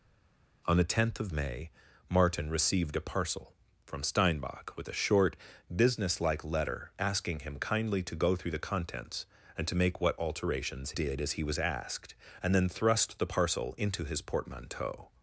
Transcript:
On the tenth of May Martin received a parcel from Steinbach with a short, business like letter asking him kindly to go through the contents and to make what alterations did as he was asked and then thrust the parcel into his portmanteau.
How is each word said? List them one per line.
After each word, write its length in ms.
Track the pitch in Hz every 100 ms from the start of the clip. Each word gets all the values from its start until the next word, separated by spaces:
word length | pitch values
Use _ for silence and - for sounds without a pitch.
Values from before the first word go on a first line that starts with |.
| _ _ _ _ _ _ -
On 120 | 90
the 60 |
tenth 360 | 87 - 113 -
of 120 | 107
May 380 | 78 69 64 80 _ - _ _
Martin 400 | 92 90 82 76
received 480 | 80 - 95 80 76
a 60 |
parcel 500 | - 98 92 - - _ _ _
from 180 | - 73
Steinbach 680 | 73 - 92 78 65 - - -
with 100 | -
a 100 | -
short, 380 | - 101 95 - - - _
business 480 | 90 123 120 92 -
like 220 | 82 78
letter 480 | 78 80 69 62 - -
asking 420 | 98 98 - 78
him 180 | 71 71
kindly 440 | - 110 110 101
to 140 | 90 80
go 180 | 87
through 180 | 92 87
the 60 | 80
contents 680 | - 95 85 60 - - - _ - -
and 100 | 82
to 80 | 87
make 240 | 90 -
what 180 | 87 -
alterations 760 | 82 76 87 67 65 65 69
did 280 | - 73 69
as 140 | 71
he 100 | -
was 140 | 76 76
asked 560 | 82 67 - - - - - -
and 100 | 92
then 160 | 95 90
thrust 480 | - 113 110 - -
the 100 |
parcel 500 | 95 - 85 - 62 -
into 260 | 104 -
his 180 | 76 82
portmanteau. 880 | - 73 - 67 60 - 55 - - _